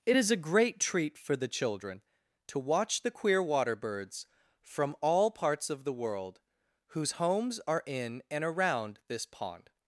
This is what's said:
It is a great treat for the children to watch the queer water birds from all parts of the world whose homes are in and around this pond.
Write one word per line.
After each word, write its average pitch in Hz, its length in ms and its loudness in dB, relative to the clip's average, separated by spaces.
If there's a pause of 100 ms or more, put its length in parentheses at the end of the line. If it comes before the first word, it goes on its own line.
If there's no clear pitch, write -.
It 247 140 6
is 226 160 6
a 233 60 4
great 185 420 2
treat 160 380 0
for - 180 -2
the 127 140 -2
children 98 540 -4 (440)
to - 120 -6
watch 156 440 0
the 240 80 0
queer 190 320 2
water 135 320 2
birds 101 520 -8 (340)
from 147 400 -2
all 180 280 4
parts 151 400 -2
of 135 140 -6
the 139 100 -4
world 101 460 -4 (540)
whose 156 200 -2
homes 214 540 0
are 160 180 0
in 127 460 -6
and 151 140 -4
around 160 640 -2
this 117 160 -4
pond. 87 460 -10 (160)